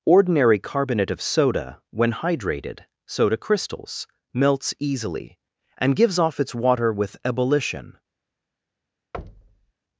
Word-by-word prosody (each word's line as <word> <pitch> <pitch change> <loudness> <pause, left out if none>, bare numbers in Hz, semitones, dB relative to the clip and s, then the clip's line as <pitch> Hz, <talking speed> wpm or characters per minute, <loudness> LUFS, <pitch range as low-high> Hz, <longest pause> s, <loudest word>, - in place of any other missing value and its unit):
Ordinary 165 - +6
carbonate 125 -1 -2
of - - -6
soda, - - 0
when 115 +1 +1
hydrated 115 - -4 0.2
(soda 110 - +1
crystals), 210 - -3 0.2
melts 135 +1 +1
easily, 135 -6 -5 0.4
and 135 +1 +2
gives 200 -3 +3
off 160 -3 +1
its 140 - -2
water 120 -1 +2
with 105 -2 -4
ebullition. 125 +3 -1
130 Hz, 100 wpm, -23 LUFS, 115-145 Hz, 0.4 s, Ordinary